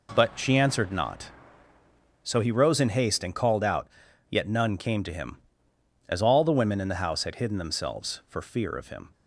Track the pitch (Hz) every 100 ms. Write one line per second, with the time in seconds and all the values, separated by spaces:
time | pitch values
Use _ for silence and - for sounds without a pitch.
0 | - - 117 - - 131 135 127 95 95
1 | 62 50 - - - - _ _ _ _
2 | _ _ - 120 113 113 151 143 127 113
3 | 117 - 90 - 120 107 101 82 - -
4 | - _ _ 107 90 113 113 98 - 107
5 | 90 82 62 - _ _ _ _ _ _
6 | - 87 110 139 160 143 107 101 95 87
7 | 90 80 - - 117 101 82 - 69 50
8 | - - _ 82 - 127 101 64 - -
9 | - _